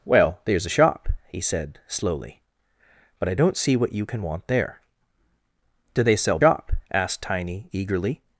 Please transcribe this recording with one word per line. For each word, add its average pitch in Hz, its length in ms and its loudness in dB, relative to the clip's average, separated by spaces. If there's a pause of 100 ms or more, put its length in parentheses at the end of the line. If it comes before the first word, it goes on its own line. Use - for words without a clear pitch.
"Well, 87 420 4
there's 92 200 0
a 87 100 -6
shop," - 340 2 (180)
he 90 140 -10
said, 78 440 -6
slowly; 73 560 -6 (760)
"but 87 100 -2
I 95 60 -2
don't 156 200 2
see 135 200 0
what 117 180 0
you 104 140 -4
can 110 160 -6
want 82 260 -8
there." - 340 -4 (1120)
"Do 120 120 2
they 113 100 6
sell 92 240 0
shop?" - 340 2 (200)
asked 92 300 -4
Tiny, 92 500 -6
eagerly. 95 500 -2 (160)